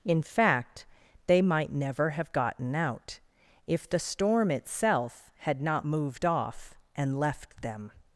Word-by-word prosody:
In 165 -2 +3
fact, 150 - +2 0.4
they 180 0 +7
might 155 -5 +2
never 140 +2 0
have 165 +1 -5
gotten 125 +2 -1
out, 165 0 -3 0.5
if 165 -1 -2
the 175 - +1
storm 210 +4 +2
itself 195 - -1
had 145 -3 -2
not 155 -1 0
moved 150 0 -2
off 170 -1 -2 0.2
and 140 -1 -1
left 150 -2 -3
them. 105 -2 -9
155 Hz, 140 wpm, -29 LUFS, 140-170 Hz, 0.5 s, they